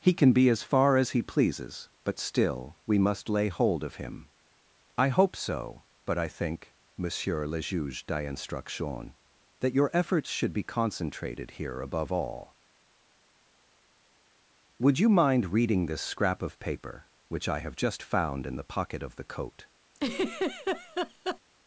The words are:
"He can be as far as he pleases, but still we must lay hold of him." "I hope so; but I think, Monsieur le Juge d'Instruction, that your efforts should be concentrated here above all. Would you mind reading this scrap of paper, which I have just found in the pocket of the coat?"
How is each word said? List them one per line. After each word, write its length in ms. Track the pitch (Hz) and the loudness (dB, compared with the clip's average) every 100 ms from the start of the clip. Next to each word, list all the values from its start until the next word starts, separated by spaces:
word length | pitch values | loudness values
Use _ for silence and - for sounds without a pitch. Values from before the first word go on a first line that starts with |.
"He 140 | 185 | 4
can 180 | 175 135 | 6 6
be 160 | 123 131 | 8 6
as 140 | 113 | 4
far 340 | - 131 139 131 | 2 4 6 4
as 140 | 131 | 2
he 100 | 123 | 0
pleases, 680 | - - 104 71 60 - - _ | 0 2 2 0 -10 -12 -18 _
but 140 | - - | -6 -4
still 600 | - - 95 64 65 - - | -2 2 2 0 -8 -12 2
we 100 | 104 | 4
must 320 | 98 101 - | 4 2 -2
lay 200 | 104 104 | 0 0
hold 340 | 87 117 82 | 2 2 2
of 140 | 71 - | -4 -6
him." 340 | 64 - - _ _ _ _ _ _ - | -10 -10 -16 _ _ _ _ _ _ -2
"I 120 | 135 | 2
hope 260 | 131 190 | 4 2
so; 480 | - - 73 57 57 _ _ | 2 -4 -4 -6 -12 _ _
but 120 | - 85 | -4 -2
I 100 | 82 | -2
think, 460 | - 82 85 - _ _ - | -2 -4 -4 -10 _ _ -6
Monsieur 480 | 87 - - 80 | -4 -2 -2 -2
le 160 | 76 80 | -2 -4
Juge 460 | 78 90 71 65 - | -2 -2 -4 -8 -6
d'Instruction, 1080 | 78 73 69 - 71 - - 78 62 57 - _ _ _ _ | -4 -4 -6 -6 -8 -8 -6 -6 -6 -10 -18 _ _ _ _
that 140 | 135 | 0
your 160 | 131 143 | 2 2
efforts 380 | 170 175 170 - | 0 0 -2 -2
should 240 | - 107 | -4 -2
be 100 | 82 | -2
concentrated 960 | - - 113 - 80 - 65 60 60 - | -2 -2 -2 -2 -6 -4 -8 -8 -10 -8
here 220 | 73 64 | -8 -6
above 280 | 67 80 76 | -4 -4 -2
all. 460 | 90 64 57 - _ _ _ _ _ _ _ _ _ _ _ _ _ _ _ _ _ _ _ _ _ _ _ | -2 -4 -8 -14 _ _ _ _ _ _ _ _ _ _ _ _ _ _ _ _ _ _ _ _ _ _ _
Would 200 | 131 139 | 2 4
you 120 | 226 | 4
mind 420 | 190 143 131 92 | 6 6 4 2
reading 320 | 104 113 95 | 2 4 2
this 160 | 82 78 | 2 -2
scrap 420 | - - 98 92 | -6 -2 0 0
of 180 | 82 - | -6 -6
paper, 500 | - 71 62 62 - _ _ | -6 -6 -8 -14 -20 _ _
which 180 | 82 - | -6 -4
I 120 | 73 | -4
have 180 | 73 67 | -6 -2
just 260 | 123 - | -4 -4
found 440 | - 101 80 69 65 | -2 0 2 -2 -4
in 100 | 64 | -8
the 160 | - | -6
pocket 300 | 98 90 73 | -6 -4 -6
of 140 | 69 - | -10 -12
the 80 | |
coat?" 420 | - - 62 - - _ _ _ 269 233 349 640 349 679 494 320 - 349 349 _ 370 - _ _ | -12 -8 -8 -10 -20 _ _ _ -6 -2 -4 -2 -6 -4 -6 -6 -6 -8 -8 _ -8 -8 _ _